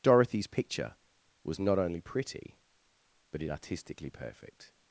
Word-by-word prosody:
Dorothy's 125 -5 +8
picture - - -2 0.5
was 80 +4 -4
not 100 0 +5
only 85 -3 +1
pretty, 130 +7 -5 0.7
but 75 +1 -6
it 75 - -3
artistically 75 - -7
perfect. - - -14
95 Hz, 120 wpm, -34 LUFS, 80-120 Hz, 0.7 s, Dorothy's